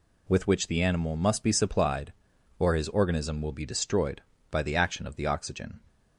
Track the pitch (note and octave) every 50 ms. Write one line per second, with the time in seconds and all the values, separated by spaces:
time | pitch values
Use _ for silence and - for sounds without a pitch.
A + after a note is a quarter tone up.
0 | _ _ _ _ _ - F#2+ F#2 - G#2 F#2+ F2 - - E2 E2 F2+ F#2 F2+ E2+
1 | E2 D#2+ D#2+ D#2+ F2 G#2 G#2+ - - A2+ G#2 - G#2+ F#2+ - G2+ E2+ D2 C#2 C2+
2 | D2 - - _ _ _ _ _ _ _ _ _ F2+ F2 E2 D#2+ D2 - - G#2
3 | G2+ F2+ E2+ D#2 C#2+ D#2 D#2 D2+ D2+ D2+ C#2 D2+ D2+ C#2 - - - - - G2
4 | D#2 C#2 - - _ _ _ _ _ _ - D#2+ D2 D2+ D2 E2+ F2 E2+ - -
5 | - - C#2+ - D2 D2 D2 D2 - - - - - - - - _ _ _ _
6 | _ _ _